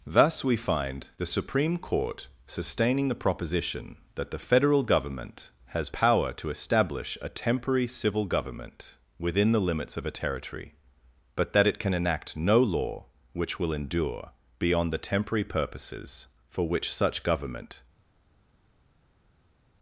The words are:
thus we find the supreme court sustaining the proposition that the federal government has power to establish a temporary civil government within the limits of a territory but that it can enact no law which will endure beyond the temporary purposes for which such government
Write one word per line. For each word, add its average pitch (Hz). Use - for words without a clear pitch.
thus 123
we 127
find 69
the -
supreme 151
court 67
sustaining 123
the 127
proposition 85
that -
the 78
federal 143
government 69
has 82
power 95
to 78
establish 78
a -
temporary 127
civil 107
government 64
within 95
the 110
limits 82
of 76
a 78
territory 65
but -
that 104
it 101
can 98
enact 87
no 98
law 69
which -
will 82
endure 73
beyond 85
the 78
temporary 104
purposes -
for 87
which 80
such -
government 69